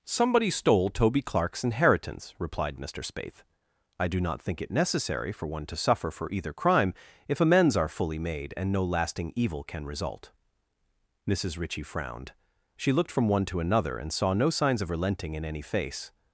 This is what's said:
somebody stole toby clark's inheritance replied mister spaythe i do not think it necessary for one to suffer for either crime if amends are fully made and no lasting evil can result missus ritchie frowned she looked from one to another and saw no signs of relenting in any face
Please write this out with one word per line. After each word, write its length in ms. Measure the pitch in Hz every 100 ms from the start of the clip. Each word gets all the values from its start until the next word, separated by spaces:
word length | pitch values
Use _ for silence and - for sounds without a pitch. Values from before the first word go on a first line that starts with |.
somebody 440 | - - 240 233 220
stole 400 | - - 104 95
toby 320 | - 113 139
clark's 420 | - 92 85 -
inheritance 720 | 127 113 160 92 - - - -
replied 400 | 82 - 76 69
mister 220 | 69 -
spaythe 420 | - - 50 - _ _ _ _ _ -
i 80 | 90
do 140 | 92
not 200 | 87 65
think 200 | - 85
it 100 | -
necessary 640 | 117 175 147 - 67 64
for 140 | - 80
one 180 | 78
to 100 | 76
suffer 340 | 85 - 117 82
for 220 | - 82
either 220 | 98 78
crime 400 | - 175 180 95 - - - -
if 140 | 143
amends 340 | 160 180 170
are 140 | 101 78
fully 300 | - 85 80
made 340 | 82 76 71
and 160 | - 95
no 140 | 98
lasting 480 | 92 85 85 - 82
evil 280 | 120 117 76
can 220 | - 80
result 460 | 73 73 78 50 - _ _ _ _ _ _ _ _ _ -
missus 300 | 98 95 82
ritchie 260 | 82 -
frowned 480 | - 82 67 58 67 _ _ _ _ -
she 140 | -
looked 200 | 135 170
from 160 | - 113
one 160 | 101 95
to 140 | 87
another 380 | 85 110 78 60
and 160 | 78
saw 200 | - 95
no 180 | 95 147
signs 300 | - 143 120
of 100 | 87
relenting 460 | 82 92 95 80
in 100 | 78
any 160 | 80 78
face 500 | - 104 71 - - _ _